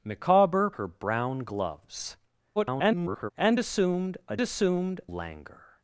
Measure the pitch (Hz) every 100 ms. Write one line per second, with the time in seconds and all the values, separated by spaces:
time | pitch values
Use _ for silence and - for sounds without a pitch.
0 | 107 104 - 190 196 190 202 - 98 -
1 | 101 113 123 131 117 101 90 76 _ -
2 | - - _ _ _ 208 208 131 190 175
3 | 175 101 107 - 202 247 - - 180 180
4 | 185 - - 214 247 - 190 180 185 185
5 | - 87 85 78 71 - - _